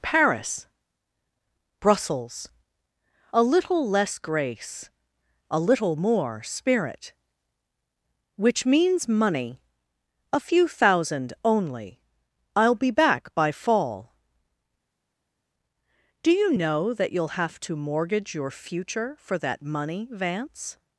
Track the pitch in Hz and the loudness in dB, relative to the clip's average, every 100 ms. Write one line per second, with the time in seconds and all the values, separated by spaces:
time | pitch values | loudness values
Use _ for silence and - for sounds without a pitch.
0 | - 320 285 117 - - - _ _ _ | 0 2 4 2 -6 -12 -14 _ _ _
1 | _ _ _ _ _ _ _ _ 202 202 | _ _ _ _ _ _ _ _ 2 2
2 | - 139 120 - - _ _ _ _ _ | 0 -4 -6 -14 -18 _ _ _ _ _
3 | _ _ _ 226 233 349 - 349 247 196 | _ _ _ 2 4 4 2 0 2 0
4 | 202 - - 156 135 113 - - - _ | 0 -6 -4 -2 -2 -6 -14 -16 -18 _
5 | _ _ _ _ _ 156 170 254 208 156 | _ _ _ _ _ -2 2 2 2 0
6 | 196 226 131 110 - - - 254 139 - | 0 0 -2 -8 -10 -4 0 0 0 -8
7 | - _ _ _ _ _ _ _ _ _ | -18 _ _ _ _ _ _ _ _ _
8 | _ _ _ - 226 - 254 294 359 370 | _ _ _ 0 2 2 2 4 4 0
9 | - 214 214 147 120 123 _ _ _ _ | 0 2 2 0 -6 -12 _ _ _ _
10 | _ _ _ 285 - 349 349 - 214 180 | _ _ _ -6 2 2 2 4 4 4
11 | 160 147 127 - 226 220 170 123 98 - | 0 -4 -6 -2 0 0 -2 -8 -12 -18
12 | _ _ _ _ _ - 233 240 262 226 | _ _ _ _ _ 2 2 4 0 2
13 | 311 120 - - 151 151 - 220 139 98 | 2 2 -2 0 0 0 0 2 0 -6
14 | 117 _ _ _ _ _ _ _ _ _ | -14 _ _ _ _ _ _ _ _ _
15 | _ _ _ _ _ _ _ _ _ _ | _ _ _ _ _ _ _ _ _ _
16 | _ _ 320 359 415 240 160 151 202 233 | _ _ 2 4 4 2 2 0 -2 -2
17 | 190 180 160 180 165 - - 156 147 151 | -2 -2 -4 -2 -4 -6 -8 -6 -4 -4
18 | 170 214 196 160 135 - - 170 185 220 | -2 -4 -4 -6 -6 -8 -10 -8 -6 -6
19 | 240 302 - 180 139 - 147 151 147 180 | -8 -10 -6 -4 -2 -4 -6 -6 -4 -8
20 | 240 214 180 185 277 - - - _ | -10 -6 -6 -4 -8 -12 -16 -16 _